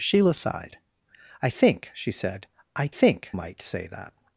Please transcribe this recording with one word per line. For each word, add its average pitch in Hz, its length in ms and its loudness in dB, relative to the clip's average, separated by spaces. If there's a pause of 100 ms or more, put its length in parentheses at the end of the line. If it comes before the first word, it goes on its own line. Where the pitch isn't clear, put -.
Sheila 196 320 4
sighed. - 440 0 (640)
'I 131 80 2
think,' - 420 2
she - 180 -6
said, 95 360 -6 (300)
'I 143 140 -2
think - 400 0
might 87 320 -10
say 87 240 -6
that. 95 260 -16 (240)